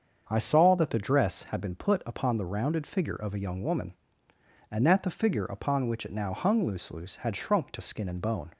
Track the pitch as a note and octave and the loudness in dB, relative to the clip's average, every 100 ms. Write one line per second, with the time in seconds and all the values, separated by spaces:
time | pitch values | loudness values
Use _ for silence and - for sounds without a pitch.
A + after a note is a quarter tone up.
0 | _ _ _ A2 - D3+ F3+ F#3 D#3+ A2+ | _ _ _ 0 4 6 6 6 2 0
1 | - C#3 G2 - - G2 F#2+ E2+ - G#3 | 2 2 4 0 -4 -4 -4 -4 0 0
2 | - - C3 A#2 F2+ G2+ C3 E3 D3 - | -2 -2 0 0 -2 -2 0 -2 -2 -4
3 | B2+ - G#2 G2+ F#2+ F2+ A#2 D3 F#2 - | -2 -4 -4 -2 -2 -2 -2 -2 -4 -10
4 | _ _ _ _ _ _ _ A2 C#3 G3 | _ _ _ _ _ _ _ 2 4 4
5 | F#3 - A3 C3 F#2 G#2+ - C#3 B2 A2+ | 2 0 0 0 -2 -4 0 0 0 -4
6 | - G#2 G2+ F#2 F#3 A3+ D3 F#2 - D#2+ | -4 -4 -4 0 0 2 0 -4 -6 -10
7 | F2 - A#2+ G#2 - G3+ - - - - | -8 -4 -4 -4 0 0 0 -8 -6 -4
8 | F#2+ F2+ A2 G#2 D2+ | -4 -2 -2 -4 -6